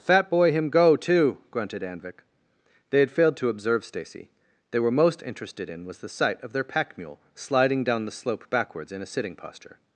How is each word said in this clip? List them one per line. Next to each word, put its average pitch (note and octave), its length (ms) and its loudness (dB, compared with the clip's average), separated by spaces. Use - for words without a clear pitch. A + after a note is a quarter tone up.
"Fat F#3+ 300 4
boy F3 200 4
him D#3 200 -2
go, E3+ 240 6
too," D#3 420 2
grunted G2+ 320 -6
Anvik. F2+ 400 -12
They C#3 120 4
had C#3 100 2
failed D#3+ 260 2
to B2 120 0
observe A2 360 -2
Stacy. F2 460 -14
they A#2+ 80 0
were A#2 100 2
most D#3 320 2
interested G#2 480 -10
in E2+ 160 -12
was F#2 140 -14
the G#2 100 -12
sight A2 320 -4
of A2+ 120 -14
their C3+ 100 -4
pack - 340 -6
mule D#2 220 -14
sliding C3 480 0
down A2+ 220 -2
the G#2 60 -8
slope - 380 -6
backwards G#2 420 -4
in G2 120 -10
a F#2+ 80 -16
sitting G2+ 240 -6
posture. - 420 -18